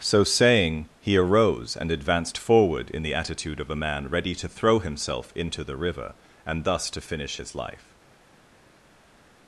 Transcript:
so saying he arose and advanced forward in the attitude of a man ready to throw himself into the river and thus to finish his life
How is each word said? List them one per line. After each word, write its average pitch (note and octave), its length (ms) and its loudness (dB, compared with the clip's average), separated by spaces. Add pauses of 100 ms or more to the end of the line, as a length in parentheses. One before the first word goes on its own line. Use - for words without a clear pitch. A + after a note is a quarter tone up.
so G#2 200 4
saying F2+ 640 4 (120)
he G2+ 160 2
arose F2+ 600 2
and E2 140 -4
advanced E2 460 0
forward F#2 520 4
in D#2+ 140 -6
the D2+ 100 -2
attitude D#2 460 -6
of D2 100 -8
a D#2 60 -4
man D2+ 320 -4
ready F2 280 -2
to F2 120 -10
throw A2 320 2
himself D2 560 -6
into E2 300 -6
the C#2 100 -8
river C#2+ 400 -6 (300)
and D#2+ 180 -4
thus F2+ 280 -2
to D#2 100 -10
finish D2 380 -8
his - 200 -14
life - 380 -12 (1500)